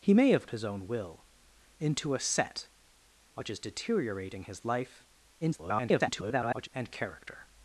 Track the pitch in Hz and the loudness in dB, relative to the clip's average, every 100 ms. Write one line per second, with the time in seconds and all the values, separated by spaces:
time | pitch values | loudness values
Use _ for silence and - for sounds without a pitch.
0 | - 202 269 170 - 113 107 101 95 117 | 8 8 8 6 2 -6 -6 -6 -4 -6
1 | 90 76 - - - - - - 151 151 | -6 -12 -20 -20 -20 -20 -20 -4 -2 0
2 | 151 131 - - 120 - - - - - | 0 -2 0 0 0 -4 -14 -20 -20 -20
3 | - _ - - - 101 107 - - 220 | -20 _ -16 -10 -8 -6 -8 -8 -2 0
4 | 120 98 95 95 92 95 113 123 131 - | 0 -4 -8 -10 -12 -8 -2 -2 -2 -12
5 | - - - - 160 151 165 208 185 165 | -20 -20 -20 -4 -2 -2 -2 -2 2 2
6 | 127 - 104 131 120 - - 131 117 - | 2 0 -2 0 0 -4 -6 -8 -8 -6
7 | 104 - - - - - | -8 -8 -16 -18 -20 -20